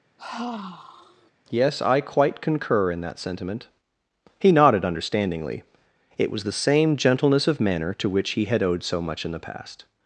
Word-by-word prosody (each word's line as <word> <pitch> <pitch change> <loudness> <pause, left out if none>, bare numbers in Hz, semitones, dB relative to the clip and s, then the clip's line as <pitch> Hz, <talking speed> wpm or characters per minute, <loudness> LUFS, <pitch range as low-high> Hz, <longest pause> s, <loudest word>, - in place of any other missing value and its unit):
"Yes, 135 +5 0
I 130 +3 +3
quite 140 0 0
concur 145 - 0
in 85 - -6
that 85 -1 -10
sentiment." 90 +4 -8 0.7
He 195 - +6
nodded 150 - +6
understandingly. 85 -2 -3 0.5
It - - 0
was 110 - -6
the 100 - -4
same 150 +6 +3
gentleness 140 +2 +3
of 155 -6 +1
manner 90 -4 -1
to 110 - -2
which 95 0 -1
he 110 - -1
had 115 0 0
owed 90 -2 -1
so 90 - -3
much 85 0 -6
in 85 - -5
the 80 - -8
past. - - -14
105 Hz, 160 wpm, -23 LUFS, 90-140 Hz, 0.7 s, He